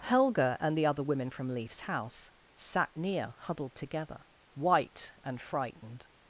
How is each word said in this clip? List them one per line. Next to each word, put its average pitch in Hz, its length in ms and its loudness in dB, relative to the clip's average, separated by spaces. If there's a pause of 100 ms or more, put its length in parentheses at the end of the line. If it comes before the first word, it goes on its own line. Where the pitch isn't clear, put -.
Helga 240 560 4
and 156 160 2
the 156 100 4
other 143 180 2
women 135 260 0
from 127 240 -4
Leif's 113 280 -6
house 123 520 -4 (240)
sat - 400 0
near, 160 420 -2
huddled 156 380 -6
together, - 460 -8 (340)
white 156 580 2 (120)
and 127 160 -6
frightened. 123 680 -6 (240)